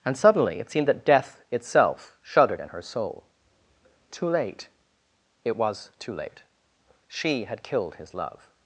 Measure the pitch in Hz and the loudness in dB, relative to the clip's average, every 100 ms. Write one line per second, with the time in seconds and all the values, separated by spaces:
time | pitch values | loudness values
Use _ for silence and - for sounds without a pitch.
0 | 131 131 214 208 110 82 113 156 143 131 | -4 6 6 6 0 -2 -4 0 2 2
1 | - 139 - - _ 120 - 156 98 65 | 4 4 4 -20 _ -8 2 4 4 0
2 | - _ - - 127 87 73 85 - 123 | -14 _ 0 4 4 0 -10 -12 -10 -8
3 | 95 - _ _ _ _ _ _ _ _ | -8 -10 _ _ _ _ _ _ _ _
4 | _ - 170 165 107 - - _ _ _ | _ -8 -2 -2 -2 -10 -20 _ _ _
5 | _ _ _ _ 120 110 110 101 - _ | _ _ _ _ -6 -2 -2 -2 -14 _
6 | - 87 73 - _ _ _ _ _ _ | -12 -10 -10 -14 _ _ _ _ _ _
7 | _ - 165 135 98 107 - 135 87 - | _ -6 -4 -4 -6 -10 -4 -4 -4 -10
8 | 82 90 73 - _ _ | -12 -10 -10 -12 _ _